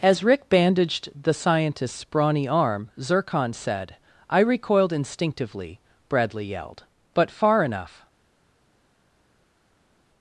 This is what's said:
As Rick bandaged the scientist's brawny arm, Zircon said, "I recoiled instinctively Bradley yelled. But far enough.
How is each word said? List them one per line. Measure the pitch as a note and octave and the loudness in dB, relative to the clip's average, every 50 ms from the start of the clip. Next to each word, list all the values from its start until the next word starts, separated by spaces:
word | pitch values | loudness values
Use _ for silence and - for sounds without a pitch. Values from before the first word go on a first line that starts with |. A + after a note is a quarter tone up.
As | - F#3+ F#3+ F3 F#3 | 6 4 4 4 4
Rick | A3+ C4+ C#4 - _ | 2 2 2 2 _
bandaged | F#3+ F3+ F3 F3+ F#3+ F3+ F3+ D#3+ - - - - - | 4 4 6 4 4 2 0 0 -2 -8 -8 -12 -16
the | C#3+ C#3 D#3+ D3+ | -4 -2 -2 -2
scientist's | - - F3+ E3 D#3+ D#3+ D3+ C#3 - C3 A#2+ - - - | 0 0 0 2 2 0 -2 -4 -4 -6 -8 -8 -12 -14
brawny | _ - D3+ D3 D3+ D3+ D3 C#3 | _ -2 0 2 2 0 0 -2
arm, | B2 D3 E3+ D#3 A#2+ G#2 G2+ G#2+ - _ - | 0 0 0 0 0 -2 -4 -8 -12 _ -12
Zircon | C3+ B2+ F3+ G3 F#3 - - D#3 B2+ A#2 A2+ | -4 0 0 0 0 -2 -2 -2 -2 -2 -6
said, | - - B2 G#2+ G2 F#2+ - - _ _ _ _ _ _ - | -6 -6 -6 -6 -6 -6 -12 -16 _ _ _ _ _ _ 0
"I | D#3+ F3+ | 2 2
recoiled | G#3+ A#3 B3+ - - - G#3 G3 F#3+ F3+ | 4 2 0 -2 0 0 2 2 2 2
instinctively | E3+ D3 C3+ - - - F3 D#3+ C3+ - C3 G#2+ - G2+ F#2 D#2+ F#2 _ _ _ _ _ _ _ | 0 -4 -4 -6 -6 -4 -4 -4 -4 -6 -8 -8 -8 -12 -12 -12 -14 _ _ _ _ _ _ _
Bradley | D3 B2+ A#2 G#2+ A2 G#2+ G#2 | 0 0 0 0 -4 -8 -8
yelled. | G2 G2+ F2 D#2 - - - - _ _ _ _ _ _ | -8 -8 -10 -10 -12 -16 -20 -20 _ _ _ _ _ _
But | E3+ E3 - | 0 0 0
far | - - G#3+ G#3+ A3 A3 E3+ | 0 0 2 2 4 2 0
enough. | C3 G#2 F#2+ F2+ - - - _ _ _ _ _ _ _ _ _ _ _ _ _ _ _ _ _ _ _ _ _ _ _ _ _ _ _ _ _ _ _ _ _ _ _ _ _ _ _ _ _ _ _ _ | 0 -4 -6 -10 -12 -18 -20 _ _ _ _ _ _ _ _ _ _ _ _ _ _ _ _ _ _ _ _ _ _ _ _ _ _ _ _ _ _ _ _ _ _ _ _ _ _ _ _ _ _ _ _